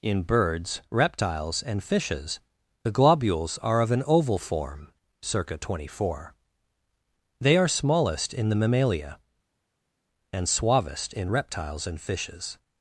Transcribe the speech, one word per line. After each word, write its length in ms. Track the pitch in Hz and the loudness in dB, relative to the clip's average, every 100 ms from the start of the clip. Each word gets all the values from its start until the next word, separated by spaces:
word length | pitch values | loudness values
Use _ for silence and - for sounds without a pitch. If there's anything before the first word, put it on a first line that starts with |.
In 220 | 107 98 | 0 0
birds, 580 | 85 117 90 82 87 - _ | 2 2 2 -2 -6 -10 _
reptiles, 720 | 113 165 - 98 78 78 - | 0 0 0 -4 -2 -4 -6
and 220 | - 101 | -4 -6
fishes, 560 | - 208 - 73 76 - _ _ _ _ | 0 -2 0 -6 -6 -12 _ _ _ _
the 80 | 113 | -2
globules 680 | 104 139 165 113 82 82 - | 6 6 6 4 0 -2 -4
are 220 | 113 113 | 0 2
of 100 | 113 | 4
an 120 | 123 135 | 2 4
oval 320 | 165 139 98 | 4 4 -2
form, 520 | - 82 69 71 73 _ _ _ | 0 -4 -4 -10 -16 _ _ _
(circa) 380 | - 107 82 78 | -4 -2 -2 -8
twenty 400 | - 87 73 - | -6 -6 -8 -4
four. 340 | 98 76 80 _ _ _ _ _ _ _ _ _ _ _ | -4 -4 -12 _ _ _ _ _ _ _ _ _ _ _
They 160 | 131 | 4
are 120 | 175 185 | 4 4
smallest 680 | - 139 165 120 78 - | 2 2 4 2 0 -6
in 160 | - 107 | -2 2
the 60 | |
mammalia, 640 | 104 110 123 131 82 73 76 _ _ _ _ _ _ _ _ _ _ _ | 2 4 4 2 0 -4 -14 _ _ _ _ _ _ _ _ _ _ _
and 160 | 92 90 | -6 -2
suavest 640 | - 113 127 82 - - | 0 2 2 0 -10 -10
in 200 | - 90 | -6 -2
reptiles 580 | 117 - - 78 78 95 | -2 -4 -8 -8 -8 -8
and 140 | 80 | -8
fishes. 580 | - 92 - - - - _ _ | -6 -6 -6 -12 -14 -14 _ _